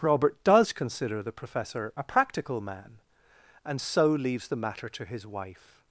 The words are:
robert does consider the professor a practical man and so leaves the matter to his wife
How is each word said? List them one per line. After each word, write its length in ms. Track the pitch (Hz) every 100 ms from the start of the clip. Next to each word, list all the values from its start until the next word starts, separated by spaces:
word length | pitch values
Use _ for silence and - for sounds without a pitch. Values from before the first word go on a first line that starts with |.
robert 340 | 160 147 143 -
does 300 | - 214 226
consider 480 | - 127 - 120 107
the 100 | 101
professor 600 | - 127 123 120 123 107
a 80 | -
practical 580 | - 247 269 - - 120
man 360 | 101 95 101 110 _ _ _ _ _ _
and 140 | - 135
so 280 | - - 156
leaves 400 | 151 131 123 -
the 80 |
matter 340 | 127 110 - 117
to 160 | -
his 220 | 95 117 104
wife 440 | 101 95 90 _ _ _